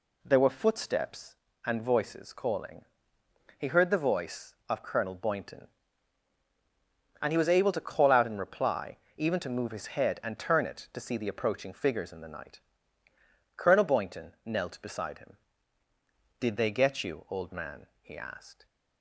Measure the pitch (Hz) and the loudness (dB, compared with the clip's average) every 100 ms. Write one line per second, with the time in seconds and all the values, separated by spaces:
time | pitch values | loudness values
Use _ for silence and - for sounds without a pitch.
0 | _ _ - 135 131 - 220 220 - 90 | _ _ 4 6 6 4 0 0 -4 -2
1 | - - - _ _ _ - 113 117 120 | -4 -10 -20 _ _ _ -4 -2 2 2
2 | 101 - - - 123 98 - - _ _ | 2 -12 -16 -6 -4 -4 -6 -16 _ _
3 | _ _ _ _ _ _ 143 170 180 185 | _ _ _ _ _ _ 0 2 2 2
4 | 139 95 87 - - _ _ 113 - 127 | 2 0 -2 -12 -16 _ _ -6 -2 -2
5 | 95 92 110 101 - - - _ _ _ | -2 -4 -4 -4 -8 -18 -20 _ _ _
6 | _ _ _ _ _ _ _ _ _ _ | _ _ _ _ _ _ _ _ _ _
7 | _ _ 151 165 160 180 196 170 - - | _ _ 0 2 4 4 4 0 -6 4
8 | 143 127 117 104 92 - 127 80 71 - | 8 8 4 -2 -8 -2 0 0 -6 -14
9 | _ - 156 175 135 123 117 107 - - | _ -2 0 0 -2 -2 -2 -6 -8 0
10 | 120 - 117 110 - 160 95 - - 123 | 0 0 -8 -8 0 0 0 -8 -12 -12
11 | - 117 104 - 117 101 98 - 139 113 | -6 -4 -4 -2 -2 -2 -8 -2 0 0
12 | 85 82 80 76 - - _ _ _ _ | -8 -12 -12 -14 -14 -20 _ _ _ _
13 | _ _ _ _ _ - 175 190 175 127 | _ _ _ _ _ 0 6 6 6 0
14 | 95 - 82 _ 113 107 90 - 98 - | 0 -10 -14 _ -4 -4 -4 -8 -10 -6
15 | 82 71 - - _ _ _ _ _ _ | -8 -8 -18 -20 _ _ _ _ _ _
16 | _ _ _ _ 120 104 110 104 135 - | _ _ _ _ -4 0 -2 2 2 2
17 | 95 76 - 95 90 87 78 69 - _ | -8 -8 -8 -8 -8 -8 -10 -12 -18 _
18 | - 76 - - - - _ _ _ _ | -18 -14 -12 -14 -20 -20 _ _ _ _